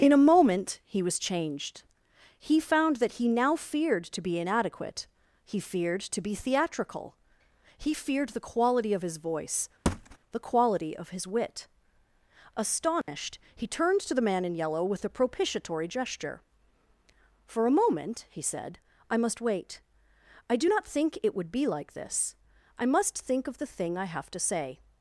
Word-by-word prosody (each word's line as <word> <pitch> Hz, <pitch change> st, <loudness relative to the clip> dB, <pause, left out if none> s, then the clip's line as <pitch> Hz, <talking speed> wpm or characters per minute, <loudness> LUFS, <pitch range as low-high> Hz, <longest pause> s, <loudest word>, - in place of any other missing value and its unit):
In 280 Hz, 0 st, +10 dB
a 290 Hz, -, +9 dB
moment 280 Hz, -, +7 dB
he 195 Hz, -4 st, -2 dB
was 180 Hz, 0 st, +1 dB
changed. 155 Hz, -6 st, -4 dB, 0.6 s
He 310 Hz, +1 st, +4 dB
found 315 Hz, -1 st, +4 dB
that 240 Hz, -1 st, -1 dB
he 240 Hz, -, +3 dB
now 245 Hz, +6 st, +4 dB
feared 300 Hz, -, 0 dB
to 195 Hz, -, -7 dB
be 175 Hz, -2 st, -2 dB
inadequate, 205 Hz, +7 st, -2 dB, 0.4 s
he 205 Hz, -, -4 dB
feared 175 Hz, 0 st, -2 dB
to 205 Hz, -, -4 dB
be 205 Hz, +1 st, -4 dB
theatrical, 270 Hz, +10 st, -1 dB, 0.6 s
he 300 Hz, -, -1 dB
feared 285 Hz, -3 st, -1 dB
the 235 Hz, -, -6 dB
quality 235 Hz, -3 st, +2 dB
of 190 Hz, -, -2 dB
his 170 Hz, -3 st, -5 dB
voice, 160 Hz, -1 st, -2 dB, 0.6 s
the 230 Hz, -, -6 dB
quality 200 Hz, -10 st, +3 dB
of 175 Hz, +2 st, -12 dB
his 185 Hz, 0 st, -5 dB
wit; 230 Hz, +5 st, -3 dB, 0.9 s
astonished, 325 Hz, +10 st, -1 dB, 0.2 s
he 230 Hz, -, -5 dB
turned 360 Hz, -, +2 dB
to 330 Hz, -, -3 dB
the 255 Hz, -5 st, +3 dB
man 185 Hz, -2 st, +1 dB
in 175 Hz, -1 st, -2 dB
yellow 160 Hz, 0 st, -1 dB
with 190 Hz, 0 st, -2 dB
a -, -, -8 dB
propitiatory 230 Hz, -, -1 dB
gesture. 255 Hz, +6 st, -5 dB, 1.0 s
"For 230 Hz, -1 st, 0 dB
a 275 Hz, +8 st, +6 dB
moment," 460 Hz, +3 st, +1 dB
he -, -, -12 dB
said, -, -, -4 dB, 0.3 s
"I 230 Hz, -, +2 dB
must 230 Hz, -1 st, +1 dB
wait. 215 Hz, -7 st, -3 dB, 0.7 s
I 240 Hz, -, +4 dB
do 335 Hz, -, +3 dB
not 410 Hz, +1 st, +3 dB
think 315 Hz, +5 st, 0 dB
it 430 Hz, -1 st, 0 dB
would 170 Hz, -3 st, -5 dB
be 275 Hz, +3 st, +1 dB
like -, -, -4 dB
this. -, -, -1 dB, 0.5 s
I 240 Hz, -, +1 dB
must 360 Hz, +10 st, +3 dB
think 260 Hz, 0 st, -1 dB
of 280 Hz, -4 st, -7 dB
the 295 Hz, -3 st, -7 dB
thing 175 Hz, -2 st, -3 dB
I 190 Hz, +1 st, -3 dB
have 165 Hz, -, -7 dB
to 180 Hz, -, -8 dB
say." 140 Hz, -6 st, -1 dB
230 Hz, 170 wpm, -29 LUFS, 180-285 Hz, 1.0 s, In